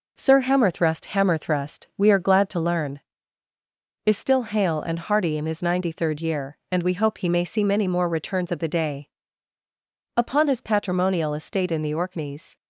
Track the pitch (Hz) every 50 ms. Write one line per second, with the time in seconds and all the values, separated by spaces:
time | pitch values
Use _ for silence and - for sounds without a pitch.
0 | _ _ _ - - - 269 269 247 254 269 277 247 185 - - 180 160 160 -
1 | - - - 196 196 196 165 156 - - 156 143 139 147 - - - _ _ -
2 | 196 214 202 190 175 196 190 190 202 196 - 175 160 170 175 170 151 139 139 143
3 | _ _ _ _ _ _ _ _ _ _ _ _ _ _ _ _ _ _ _ _
4 | _ 214 208 - - - 262 262 233 208 208 214 196 175 160 156 - - 170 170
5 | - - 208 214 190 160 151 151 151 160 160 - 175 175 180 180 180 170 156 -
6 | 170 156 156 151 165 160 160 147 135 139 143 _ _ _ 185 180 170 185 180 175
7 | 220 220 _ - - 170 170 175 175 - - 214 202 196 196 214 208 185 180 180
8 | 180 170 170 160 - - - 185 180 170 170 151 175 156 151 165 160 151 143 139
9 | 147 _ _ _ _ _ _ _ _ _ _ _ _ _ _ _ _ _ _ _
10 | _ _ _ - 233 - - 269 311 294 269 - _ - 220 208 - - 180 180
11 | 180 190 196 170 156 151 147 151 - - - 190 185 170 165 156 156 151 151 160
12 | 180 185 _ 170 147 143 139 143 - - - _ _